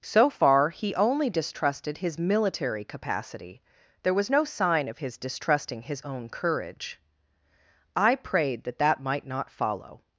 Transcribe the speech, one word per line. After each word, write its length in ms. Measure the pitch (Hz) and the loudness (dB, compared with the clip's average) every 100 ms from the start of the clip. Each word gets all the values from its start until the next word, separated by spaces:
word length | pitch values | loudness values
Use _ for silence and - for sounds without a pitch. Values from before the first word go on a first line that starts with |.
So 280 | - 214 277 | 4 4 4
far 400 | - 143 135 156 | 6 6 6 4
he 260 | - 208 | -2 -4
only 340 | - 214 285 277 | 0 0 2 0
distrusted 680 | 165 151 - 147 139 - 147 | -2 -4 -2 -2 -2 -8 -4
his 180 | 175 156 | -4 -2
military 680 | 175 214 208 - 131 107 | 0 2 0 -2 -4 -4
capacity; 760 | 104 139 139 98 - - 87 - _ _ _ _ | -8 -10 -4 -4 -4 -12 -14 -16 _ _ _ _
there 100 | 185 | 0
was 160 | 185 202 | 0 2
no 140 | 277 | 2
sign 440 | 311 - 180 160 131 | 0 0 2 2 0
of 100 | 117 | -6
his 200 | 131 - | -8 -6
distrusting 680 | 127 - - 147 - 117 | -8 -6 0 0 0 -10
his 180 | 117 139 | -8 -8
own 260 | 143 131 117 | -6 -8 -8
courage. 720 | - 175 147 87 - - - _ _ _ _ _ _ _ _ _ | -4 -2 -2 -4 -10 -14 -14 _ _ _ _ _ _ _ _ _
I 200 | - 214 | 2 4
prayed 480 | 254 - 180 143 120 | 2 0 0 0 -2
that 160 | 123 120 | -6 2
that 220 | 147 - | 2 2
might 260 | 135 143 135 | 0 -4 -4
not 220 | 131 - | -6 -6
follow. 520 | - 113 101 - - _ | -2 -2 -2 -8 -20 _